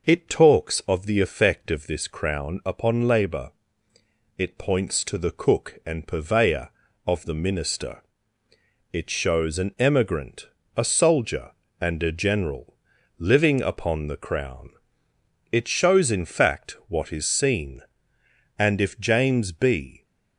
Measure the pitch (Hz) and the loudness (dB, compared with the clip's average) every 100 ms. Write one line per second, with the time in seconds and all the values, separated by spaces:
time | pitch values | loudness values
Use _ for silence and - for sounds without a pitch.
0 | - 170 _ - 160 117 - - - 92 | 4 2 _ 6 8 8 2 -6 0 -2
1 | 98 104 92 - 104 85 - 78 - 78 | 2 0 0 2 2 2 -4 -6 -4 -8
2 | - - 78 73 71 92 - - 117 117 | -8 -6 -4 -4 -6 -6 -6 -2 -2 0
3 | 120 113 98 71 64 _ _ _ _ _ | 2 2 0 -4 -10 _ _ _ _ _
4 | _ _ _ - 92 - - 95 95 - | _ _ _ -6 -6 -6 -2 -2 0 -4
5 | - 95 85 - - 95 - - - 80 | -4 -4 -4 -2 0 0 -2 -14 -10 -10
6 | - 85 78 110 107 73 - _ _ _ | -6 -8 -2 2 2 0 -8 _ _ _
7 | - 90 - 78 90 95 73 - 62 58 | -2 -2 -2 -4 -2 -2 -4 -6 -10 -12
8 | _ _ _ _ _ _ _ _ _ 85 | _ _ _ _ _ _ _ _ _ -8
9 | - - 95 82 80 80 98 - 131 143 | -6 -4 0 0 0 -2 -6 0 2 2
10 | 110 80 64 - - _ _ - 117 - | 0 -4 -6 -18 -20 _ _ -4 -2 2
11 | 165 156 117 67 - _ _ _ 85 82 | 4 4 0 -8 -10 _ _ _ -4 -2
12 | 82 82 98 104 85 65 - _ _ _ | -4 0 0 0 -2 -6 -14 _ _ _
13 | _ _ 85 139 160 135 - - 85 78 | _ _ 2 4 4 2 -2 -4 -4 -4
14 | 73 69 - 78 69 65 65 _ _ _ | -4 -8 -6 -6 -6 -12 -20 _ _ _
15 | _ _ _ _ _ 117 - - 180 190 | _ _ _ _ _ -2 -2 0 4 4
16 | 143 98 82 - 104 71 - - _ 80 | 4 0 -2 2 2 2 -14 -20 _ -4
17 | - 78 - - 139 107 71 65 - _ | -4 -6 -4 -2 0 -2 -6 -14 -20 _
18 | _ _ _ _ _ - 104 101 98 - | _ _ _ _ _ 0 0 2 -2 -2
19 | 101 113 135 127 101 85 127 92 64 - | 0 2 2 0 -2 0 0 0 -4 -18
20 | _ _ _ | _ _ _